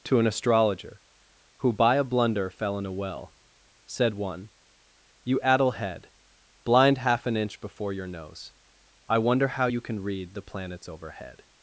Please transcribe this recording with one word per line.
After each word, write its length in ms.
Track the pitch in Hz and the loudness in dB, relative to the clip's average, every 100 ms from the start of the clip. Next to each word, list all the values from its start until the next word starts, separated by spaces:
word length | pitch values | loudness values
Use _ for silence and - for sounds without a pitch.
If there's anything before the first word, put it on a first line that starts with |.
To 140 | - 123 | 2 2
an 80 | 113 | 2
Astrologer, 720 | - 120 113 110 95 - - _ _ _ _ _ _ | 0 2 4 4 0 -10 -18 _ _ _ _ _ _
who 140 | 127 | -2
by 240 | 107 117 | 4 4
a 80 | 139 | 4
blunder 460 | 131 123 117 104 92 | 2 2 2 2 -4
Fell 280 | - 104 101 | -4 -4 -4
in 80 | |
a 60 | 98 | -4
well, 420 | 95 98 76 - _ _ _ _ _ | -4 -6 -8 -12 _ _ _ _ _
said 300 | - - 120 | -16 0 0
one, 340 | 101 98 85 107 _ _ _ _ _ _ _ | 0 -6 -6 -12 _ _ _ _ _ _ _
"You 160 | 123 131 | -4 0
addle 300 | 131 131 131 | 2 2 2
head, 380 | 120 101 85 - _ _ _ _ _ | 0 -8 -8 -16 _ _ _ _ _
Blind 340 | - 123 135 135 | 4 6 6 4
half 280 | 123 120 | 0 0
an 120 | 123 110 | 0 -2
inch 240 | 107 - | -4 -8
before 320 | 101 - 101 | -14 -8 -6
your 140 | 98 92 | -6 -8
nose, 460 | 85 78 80 - _ _ _ _ _ - | -10 -14 -16 -20 _ _ _ _ _ 0
I 120 | 113 | 2
wonder 300 | 113 127 135 | 4 2 2
How 180 | 131 | 0
you 160 | 127 120 | -2 -2
can 200 | - 107 | -4 -6
read 340 | 98 98 90 | -4 -6 -6
the 80 | 98 | -12
planets 460 | - 98 92 90 - | -10 -10 -10 -10 -14
overhead." 540 | 82 80 - 64 - _ _ | -14 -14 -14 -16 -18 _ _